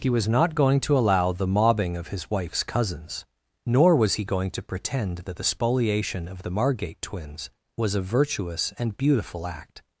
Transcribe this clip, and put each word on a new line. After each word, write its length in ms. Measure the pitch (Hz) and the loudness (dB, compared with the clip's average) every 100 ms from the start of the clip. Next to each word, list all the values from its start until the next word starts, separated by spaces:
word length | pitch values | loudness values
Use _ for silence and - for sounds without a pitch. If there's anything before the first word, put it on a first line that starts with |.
He 80 | 135 | 2
was 180 | 120 104 | 0 2
not 280 | 120 165 | 2 2
going 240 | 156 135 139 | 2 4 4
to 160 | - 139 | 2 2
allow 340 | 110 95 90 | 4 4 2
the 140 | 90 | 0
mobbing 500 | 92 98 113 110 90 | 2 4 4 4 0
of 120 | 87 82 | -2 -6
his 240 | 98 - | -8 -4
wife's 320 | 101 87 - | -4 -2 -6
cousins, 600 | - 123 107 87 80 - - _ _ _ - | -2 -2 -2 -4 -10 -14 -16 _ _ _ 0
nor 280 | 123 175 | 4 6
was 200 | 151 107 | 6 4
he 100 | - | 0
going 240 | 101 95 95 | -2 0 -2
to 120 | - | -4
pretend 560 | - 92 - 131 101 90 | -6 -6 -4 -4 -2 -4
that 160 | 90 | -6
the 80 | 87 | -4
spoliation 840 | - - 120 127 113 107 104 92 85 | -6 -2 0 2 2 0 -2 -6 -6
of 140 | 92 | -8
the 80 | 90 | -4
Margate 500 | 95 131 117 87 - | 0 0 0 -6 -8
twins 480 | - 95 76 78 - _ _ - | -8 -8 -8 -12 -14 _ _ -4
was 160 | 110 | 0
a 80 | 98 | 0
virtuous 720 | 95 123 147 - 87 82 - - | 0 0 0 -2 -4 -4 -6 -4
and 180 | 117 - | -4 0
beautiful 480 | 143 131 - - | 2 2 0 -8
act. 380 | 87 82 - - _ _ | -6 -8 -14 -20 _ _